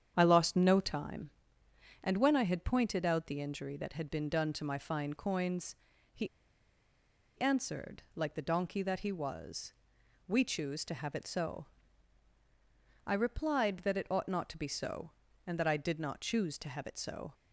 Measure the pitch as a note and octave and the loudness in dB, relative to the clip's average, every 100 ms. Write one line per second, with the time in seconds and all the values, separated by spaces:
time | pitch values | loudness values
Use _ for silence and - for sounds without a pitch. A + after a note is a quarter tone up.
0 | _ - E3+ E3+ D#3+ F3+ F#3 F#3+ - D3 | _ 6 8 8 8 6 6 6 4 -6
1 | D3+ - D3 _ _ _ _ _ - - | -6 -10 -12 _ _ _ _ _ -20 -6
2 | - F#3+ C4+ D4 G3 F3 - B3+ A#3+ F#3 | -2 4 4 6 2 0 2 2 2 0
3 | E3+ E3 - C#3+ C#3+ C#3+ C#3 C#3+ D#3 C#3+ | 2 0 -2 -6 -4 -6 -8 -6 -8 -6
4 | D3+ D#3 D3+ E3 D#3 D3 D3+ C#3 - D3+ | -4 -4 0 0 0 -2 -4 -4 -4 -4
5 | D3 D3 G3+ F#3 F3+ F3+ - - _ _ | -4 -4 -2 0 0 -2 -6 -12 _ _
6 | _ - A3+ _ _ _ _ _ _ _ | _ -8 -8 _ _ _ _ _ _ _
7 | _ _ _ _ C4 C4+ - D3+ - - | _ _ _ _ 2 2 0 -6 -8 -14
8 | - - D3+ - C#3+ E3 F3+ G3 F#3+ F#3 | -14 -4 -4 -2 0 0 0 -2 -2 -2
9 | G3+ F3+ C#3 E2 E2 - - _ _ _ | -4 -4 -4 -6 -10 -10 -12 _ _ _
10 | _ _ - A3+ - - C#3+ D3 - C#3 | _ _ 0 2 2 -2 -4 -4 -6 -6
11 | D3 C#3+ - F3+ E3 - - _ _ _ | -4 -6 -4 -2 -2 -6 -14 _ _ _
12 | _ _ _ _ _ _ _ _ _ - | _ _ _ _ _ _ _ _ _ -14
13 | - G3+ A#3+ - D#4 C#4+ G#3+ F#3 G3+ G3 | -4 0 0 0 0 2 2 0 -2 -2
14 | - F#3 - F#3 - D#3+ C#3+ - - - | 0 -2 0 -2 -4 -6 -6 -4 -6 -6
15 | - _ _ _ - E3+ D#3+ D3+ E3+ D#3+ | -10 _ _ _ -6 0 2 2 0 -2
16 | D3+ - - A#3 F3 - D3+ C#3 - - | -4 -4 0 0 0 -2 -8 -8 -8 -6
17 | - - C#3+ - _ | -6 -6 -10 -12 _